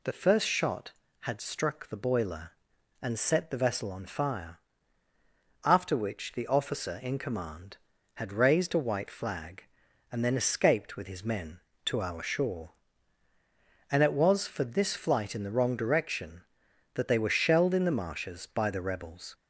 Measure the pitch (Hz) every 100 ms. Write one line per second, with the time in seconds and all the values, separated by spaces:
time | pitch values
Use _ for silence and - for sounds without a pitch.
0 | - - 180 214 - - 147 92 - _
1 | _ _ - 107 - - 156 - - 104
2 | 127 127 101 80 82 _ _ _ _ _
3 | 123 113 - 160 170 127 127 - 107 92
4 | 95 - 143 110 82 85 _ _ _ _
5 | _ _ _ _ _ _ 147 180 - 135
6 | 101 104 - - 117 139 - - - 87
7 | 127 135 139 107 82 78 92 - _ _
8 | _ - 104 101 131 165 175 170 120 101
9 | - - 113 90 80 90 - _ _ _
10 | _ 120 120 127 - - 170 113 - -
11 | 87 92 107 107 80 87 _ _ - 120
12 | 90 85 - - 131 85 80 _ _ _
13 | _ _ _ _ _ _ _ _ _ 143
14 | 147 147 170 196 - - 127 151 196 -
15 | - 127 101 110 101 117 123 120 117 156
16 | - - 80 85 _ _ _ _ _ -
17 | - 117 107 - - 160 180 185 180 127
18 | 87 73 - 85 - - 107 92 90 90
19 | 82 85 - -